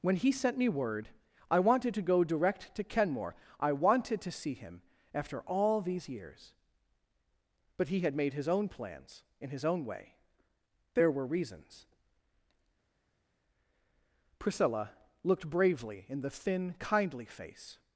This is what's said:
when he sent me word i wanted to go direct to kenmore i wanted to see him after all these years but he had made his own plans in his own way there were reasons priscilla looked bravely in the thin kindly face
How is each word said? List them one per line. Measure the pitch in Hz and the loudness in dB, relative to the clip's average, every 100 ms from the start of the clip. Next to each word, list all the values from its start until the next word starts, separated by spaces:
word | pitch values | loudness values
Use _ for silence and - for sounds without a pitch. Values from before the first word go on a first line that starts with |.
when | 180 | 0
he | 185 262 | 2 2
sent | 269 254 262 | 2 0 2
me | 247 | 0
word | 143 120 107 110 - _ _ - | 2 -2 -2 -6 -20 _ _ 2
i | 175 | 4
wanted | 190 254 247 | 6 4 2
to | 220 | -2
go | 175 180 | 4 4
direct | 165 160 175 202 - | 4 4 2 0 -10
to | - | -10
kenmore | 202 226 202 127 87 - - - | -4 0 2 0 -4 -8 -20 -2
i | 147 | 0
wanted | 139 175 247 240 214 | 4 4 4 2 -4
to | 180 | -4
see | - 151 | -6 -6
him | 127 90 87 _ _ _ | -6 -10 -16 _ _ _
after | 147 - 131 | -6 -6 -10
all | - 185 208 220 | -4 0 2 2
these | 180 180 - | -2 -4 -6
years | 120 82 - - _ _ _ _ _ _ _ _ _ _ _ _ - | -10 -12 -16 -20 _ _ _ _ _ _ _ _ _ _ _ _ -6
but | 156 | -2
he | 190 | 0
had | 170 | 0
made | 139 143 | 0 -2
his | 143 143 | 0 0
own | 190 208 | 0 -2
plans | - 104 73 65 - _ _ | -6 -10 -10 -16 -20 _ _
in | 135 | -10
his | 135 | -4
own | 151 175 | -2 -2
way | 120 98 98 _ _ _ _ _ _ _ _ | -4 -8 -12 _ _ _ _ _ _ _ _
there | - 165 | 4 4
were | 139 | 4
reasons | 127 170 135 85 - - _ _ _ _ _ _ _ _ _ _ _ _ _ _ _ _ _ _ _ _ _ _ _ _ _ _ | -2 -2 -4 -8 -20 -20 _ _ _ _ _ _ _ _ _ _ _ _ _ _ _ _ _ _ _ _ _ _ _ _ _ _
priscilla | 214 - 160 110 104 - _ _ | -4 2 2 2 -6 -12 _ _
looked | 175 180 156 | -2 0 0
bravely | 175 190 147 113 101 95 | 2 4 2 -6 -12 -8
in | 139 | -6
the | 139 | -6
thin | - - 185 185 | -6 -4 -2 -4
kindly | 175 - 214 190 131 | -8 0 0 0 -6
face | 110 - 85 - - - _ | -12 -14 -16 -16 -20 -20 _